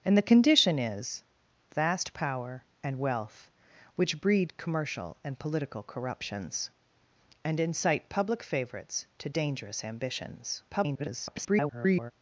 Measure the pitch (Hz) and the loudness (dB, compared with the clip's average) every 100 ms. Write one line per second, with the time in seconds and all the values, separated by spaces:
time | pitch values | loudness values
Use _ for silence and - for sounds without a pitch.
0 | 185 202 202 233 262 302 180 147 117 101 | 6 4 8 8 10 6 6 2 0 -4
1 | 110 - _ _ _ _ _ - 160 180 | -8 -12 _ _ _ _ _ -2 0 0
2 | - - 151 131 123 131 _ _ 143 131 | -6 -4 -4 -4 -8 -12 _ _ -6 -2
3 | 135 120 110 - - _ _ - - - | 0 -2 -4 -12 -20 _ _ -20 -12 -2
4 | 180 151 196 208 175 - - 160 147 - | -2 0 2 2 2 -4 -4 -2 -2 -6
5 | 87 - 143 131 151 156 143 110 - 127 | -10 -10 -10 -6 -4 -4 -4 -8 -8 -8
6 | 123 - - 101 85 - - _ _ _ | -6 -8 -8 -8 -6 -8 -8 _ _ _
7 | _ _ _ - 156 160 165 160 180 156 | _ _ _ -10 -4 -2 -2 0 2 0
8 | - - 196 226 - 143 123 98 - - | 0 -4 -2 -4 -2 -4 -4 -8 -8 -10
9 | - _ 147 156 151 135 104 - 113 113 | -10 _ -4 -2 -2 -4 -8 -8 -8 -6
10 | 131 - - - - - _ - 170 139 | -6 -6 -10 -12 -10 -10 _ -2 -2 -2
11 | 147 120 - - - 208 151 120 190 185 | -6 -6 -10 -10 0 2 2 2 4 4
12 | 117 _ | 0 _